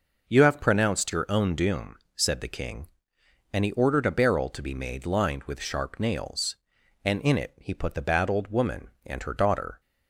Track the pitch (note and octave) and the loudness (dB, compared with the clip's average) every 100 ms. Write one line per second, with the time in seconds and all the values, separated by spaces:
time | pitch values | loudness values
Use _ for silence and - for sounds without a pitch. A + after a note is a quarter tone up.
0 | _ _ _ A#2+ D3 C#3+ - G#2 G#2+ F#2 | _ _ _ 6 6 6 2 4 2 0
1 | - E2+ - G#2 G2 E2 F#2 D#2+ A1 - | -2 -2 0 2 2 2 0 0 -8 -16
2 | _ - - - - - - A2+ - _ | _ -2 -2 -2 -6 -8 -8 -10 -16 _
3 | _ _ _ _ _ G2+ G2+ A#2+ C3 D3 | _ _ _ _ _ -2 0 2 2 2
4 | A2 D#2+ B2 E2 C2+ - C#2 C2 C2 B1+ | 0 2 2 2 -2 -6 -8 -6 -6 -6
5 | E2+ G2 F#2 C#2 - C#2 - C#2 C2+ - | -2 0 0 -2 -8 -10 -6 -6 -6 -4
6 | A2+ D#2 G1+ - - - _ _ _ _ | -2 -2 -6 -6 -6 -8 _ _ _ _
7 | G2+ G2+ C#3+ A#2+ B1 _ - F#2 E2+ - | -2 0 2 2 0 _ -10 -4 -4 -4
8 | C#2+ D#2+ F#2+ G2+ G2+ G#2+ A#2 A1+ - _ | 0 2 2 -2 0 -2 -2 -4 -12 _
9 | - C2 - - G2+ F#2+ G1+ - _ _ | -12 -8 -6 0 2 2 -4 -14 _ _